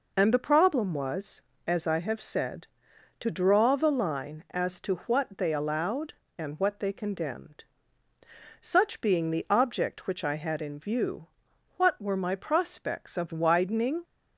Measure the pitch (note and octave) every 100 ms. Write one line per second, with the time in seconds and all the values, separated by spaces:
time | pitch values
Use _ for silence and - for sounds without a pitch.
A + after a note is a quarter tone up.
0 | _ - G3+ A#3 - D4 F4+ D4 G3 D3
1 | C3+ D#3+ - - _ _ - F3 E3 D#3+
2 | E3+ A3 - F#3 B2+ E3 - _ _ _
3 | _ _ A3+ E3 F#3 G3+ A#3 C4+ D4+ C4+
4 | F#3 C#3 C#3 D#3 - F3+ F3+ F3+ - F#3
5 | - B3 C4 F#3+ F3 D3+ D3+ D3+ F3 B3+
6 | D#4 _ _ - D3+ D3 G3 G3+ G3 G3
7 | G#3 G3 D#3 C3 C#3+ - - _ _ _
8 | _ _ - - - - - F4 A4 -
9 | A3 F3 E3 E3 - G#3+ B3 - C3 -
10 | - - D3+ D3+ D#3+ D3+ D3+ D3 G3+ A#3+
11 | D#3+ E2 E3 _ _ _ _ _ F#4 -
12 | G3+ F#3+ F3+ F#3 - D#4 F4 - - G#2+
13 | - - E3+ D#3+ D#3+ E3+ F#3 A3 A#3+ E4
14 | E4+ _ _